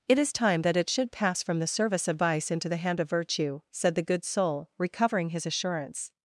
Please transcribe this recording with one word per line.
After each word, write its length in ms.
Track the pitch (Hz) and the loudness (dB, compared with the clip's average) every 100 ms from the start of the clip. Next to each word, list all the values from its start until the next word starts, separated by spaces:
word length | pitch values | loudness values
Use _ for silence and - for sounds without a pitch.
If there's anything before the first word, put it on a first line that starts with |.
| - | 4
"It 120 | 262 | 4
is 140 | 285 | 4
time 280 | - 226 170 | 2 2 4
that 120 | 170 | 4
it 140 | 175 175 | 2 2
should 220 | - 254 | 0 -2
pass 300 | - 196 180 | 0 0 0
from 180 | - 165 | -2 0
the 80 | 160 | 0
service 400 | - 214 185 - | 0 0 2 0
of 100 | |
Vice 360 | 160 170 156 - | 2 2 2 -2
into 180 | 165 165 | -2 -2
the 80 | 170 | -2
hand 220 | 180 175 | -2 0
of 100 | 160 | 0
Virtue," 520 | 170 170 - 147 139 _ | 0 -2 -2 -2 -2 _
said 240 | - 180 | -2 0
the 60 | 170 | 0
good 240 | 170 180 | 0 -2
soul, 440 | - - 180 143 156 - | 0 0 0 0 -6 -6
recovering 520 | 180 - 226 208 165 | -6 0 0 0 -2
his 160 | 165 | -4
assurance. 680 | 160 - 185 165 143 - - _ _ | -4 -4 -4 -4 -6 -10 -14 _ _